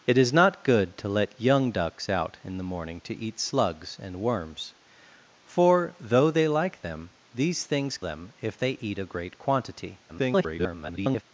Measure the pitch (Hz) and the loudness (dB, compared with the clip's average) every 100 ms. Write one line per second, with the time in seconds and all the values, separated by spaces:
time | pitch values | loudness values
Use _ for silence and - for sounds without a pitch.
0 | - 127 123 151 185 - - 117 92 - | 4 4 6 6 6 4 4 4 4 -2
1 | 104 104 104 - 117 139 131 98 82 - | -2 0 0 0 2 4 2 0 -4 -4
2 | - 95 82 - 98 92 92 90 82 85 | -4 -2 -2 -6 -10 -8 -6 -6 -6 -10
3 | - - 113 - - 139 101 80 - - | -12 -8 -8 -6 -4 0 0 -2 -14 -12
4 | 98 92 113 110 80 78 - _ _ - | -10 -4 -2 -2 -4 -12 -16 _ _ -20
5 | - - _ _ - - 175 180 170 - | -20 -20 _ _ -6 4 6 6 2 -8
6 | 113 120 156 160 160 151 185 - 87 78 | 2 4 4 4 2 2 -2 -6 -10 -10
7 | 85 _ _ 117 156 170 - 143 139 - | -12 _ _ -4 -2 -2 -4 -2 -2 -6
8 | 90 78 87 - 110 - 131 131 110 95 | -8 -8 -12 -8 -8 -4 -4 -4 -6 -6
9 | 95 87 87 - - 135 - - 90 98 | -6 -8 -8 -8 -2 -2 -2 -12 -14 -14
10 | _ 82 131 98 82 82 92 85 80 87 | _ -4 0 0 0 -4 -4 -6 -10 -4
11 | 101 120 _ | -2 -2 _